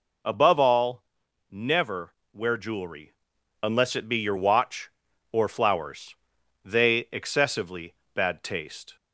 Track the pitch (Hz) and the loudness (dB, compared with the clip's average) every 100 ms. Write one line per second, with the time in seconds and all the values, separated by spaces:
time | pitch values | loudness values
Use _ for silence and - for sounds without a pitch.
0 | _ _ - 104 156 160 131 120 123 127 | _ _ -8 4 4 6 6 4 2 -4
1 | _ _ _ _ _ 98 120 165 123 92 | _ _ _ _ _ -8 -2 0 0 -6
2 | 85 _ _ 104 117 117 101 107 90 76 | -10 _ _ -6 -4 -2 -4 -6 -8 -12
3 | 76 _ _ _ _ _ 107 113 127 127 | -20 _ _ _ _ _ -2 2 0 -2
4 | 113 117 104 98 98 110 - - - _ | -4 -4 -2 0 4 4 2 -10 -14 _
5 | _ _ _ - 87 - 107 92 73 69 | _ _ _ -2 -2 2 2 2 -4 -14
6 | - - _ _ _ _ 98 113 120 117 | -20 -20 _ _ _ _ -2 2 4 2
7 | - 104 - 147 139 - 87 90 85 _ | -2 -10 -4 0 0 -2 -6 -10 -12 _
8 | _ - 92 80 - 92 73 - - - | _ -2 -2 -2 -8 -8 -8 -16 -20 -20
9 | _ | _